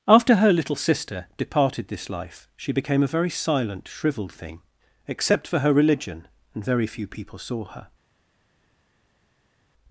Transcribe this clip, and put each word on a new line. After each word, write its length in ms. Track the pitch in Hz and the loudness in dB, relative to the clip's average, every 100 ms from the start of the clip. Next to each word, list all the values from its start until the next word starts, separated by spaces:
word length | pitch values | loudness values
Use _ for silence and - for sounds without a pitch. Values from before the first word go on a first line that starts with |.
| - | 8
"After 280 | 226 - | 6 8
her 160 | 208 214 | 6 6
little 240 | 170 - | 4 0
sister 520 | 143 - 143 - 95 - - | -2 0 0 -2 -10 -10 -8
departed 520 | 120 151 139 - 110 | -2 2 0 0 -8
this 200 | 104 - | -8 -6
life 400 | 90 85 - - _ | -8 -8 -14 -20 _
she 140 | - | -4
became 320 | 135 135 139 | -4 0 0
a 100 | 139 | 0
very 160 | 160 175 | 0 -2
silent, 580 | - - 143 117 95 - | -4 -2 -2 -2 -6 -12
shrivelled 460 | - 156 143 92 | -4 -4 -2 -10
thing 280 | - 82 82 _ _ _ _ - | -10 -14 -14 _ _ _ _ -12
except 400 | 123 - 196 - | -4 0 0 0
for 120 | 156 | 0
her 140 | 143 | 4
religion 540 | 139 156 143 - 82 - _ _ | 4 4 2 -2 -12 -16 _ _
and 80 | 113 | -8
very 240 | 101 123 107 | -2 0 -2
few 200 | - 98 | -4 -10
people 300 | - 101 - | -10 -12 -14
saw 280 | - 120 | -8 -8
her. 240 | 98 - - _ _ _ _ _ _ _ _ _ _ _ _ _ _ _ _ _ _ _ _ | -8 -14 -20 _ _ _ _ _ _ _ _ _ _ _ _ _ _ _ _ _ _ _ _